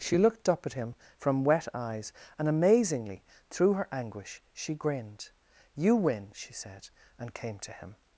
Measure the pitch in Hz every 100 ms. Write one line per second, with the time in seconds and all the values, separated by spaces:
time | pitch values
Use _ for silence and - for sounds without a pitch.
0 | - 175 214 220 - 170 143 135 117 -
1 | - _ 143 135 135 160 - - 117 110
2 | 107 - - - 151 156 180 233 202 139
3 | 107 95 _ - _ - 185 196 - 135
4 | 117 104 98 - _ - - 151 151 139
5 | 107 104 - _ _ _ _ - 180 233
6 | 170 107 101 - - - 101 98 - _
7 | _ _ 117 - 117 101 - - 90 107
8 | _